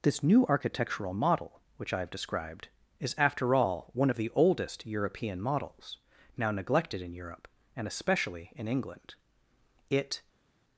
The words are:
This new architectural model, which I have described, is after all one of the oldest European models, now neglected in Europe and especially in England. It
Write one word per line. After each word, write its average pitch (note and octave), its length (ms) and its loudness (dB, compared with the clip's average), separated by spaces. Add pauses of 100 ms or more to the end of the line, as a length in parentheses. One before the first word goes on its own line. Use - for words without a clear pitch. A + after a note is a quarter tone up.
This - 200 2
new G#3+ 240 8
architectural A2+ 640 0
model, C#3+ 480 0 (160)
which - 160 -6
I G2 60 0
have F2+ 100 -4
described, E2+ 600 -8 (300)
is B2+ 180 -6
after C#3 360 2
all G2+ 400 2
one C3+ 160 4
of B2+ 100 2
the A2 140 -2
oldest C#3+ 560 2
European G2+ 540 -4
models, B2 580 -6 (380)
now A2 160 -2
neglected G#2 500 -2
in F2 120 -10
Europe F2 340 -14 (260)
and A2 120 -6
especially F#2+ 680 -4
in A2 140 -6
England. - 480 -6 (760)
It - 320 -2 (560)